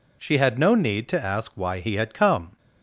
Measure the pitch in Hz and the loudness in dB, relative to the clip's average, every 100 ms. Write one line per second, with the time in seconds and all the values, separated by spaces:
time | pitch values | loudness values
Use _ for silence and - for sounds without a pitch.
0 | _ _ - 147 135 120 165 233 139 101 | _ _ -2 2 2 2 4 4 2 -2
1 | 120 170 98 101 - - 90 92 113 101 | -2 -4 -2 -4 -4 -6 -4 -4 -4 -2
2 | 110 - 208 127 85 _ _ _ | -4 0 2 2 -4 _ _ _